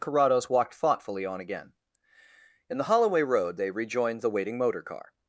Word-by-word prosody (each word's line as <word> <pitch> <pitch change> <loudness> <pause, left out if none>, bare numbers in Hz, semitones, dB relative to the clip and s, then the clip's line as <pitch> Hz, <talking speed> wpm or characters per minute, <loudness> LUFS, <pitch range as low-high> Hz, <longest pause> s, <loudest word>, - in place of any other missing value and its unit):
Carrados 140 -4 +3
walked 125 -1 +2
thoughtfully 95 -1 -1
on 95 -1 -6
again. 95 - -9 1.0
In 255 - -6
the - - -3
Holloway 220 -7 +5
Road 105 -11 0
they 95 - -2
rejoined 115 +2 -2
the - - +1
waiting 105 +3 -3
motor 125 - 0
car. - - -14
120 Hz, 170 wpm, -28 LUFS, 100-145 Hz, 1.0 s, Holloway